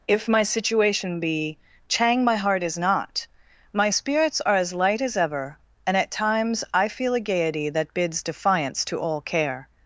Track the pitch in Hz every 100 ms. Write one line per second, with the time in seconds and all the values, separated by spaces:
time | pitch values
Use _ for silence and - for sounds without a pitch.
0 | - 214 - 220 208 233 214 226 208 202
1 | 185 170 165 156 156 156 _ _ _ -
2 | 233 247 240 220 202 190 175 170 180 185
3 | - - - _ _ _ _ 208 208 196
4 | - 294 311 - - 196 180 180 190 220
5 | 262 208 160 147 135 147 _ _ - 190
6 | - - 214 220 226 226 - 185 208 -
7 | 254 247 208 180 160 156 151 156 156 -
8 | 175 160 - 156 202 180 135 - - 170
9 | 165 151 - 170 147 131 - _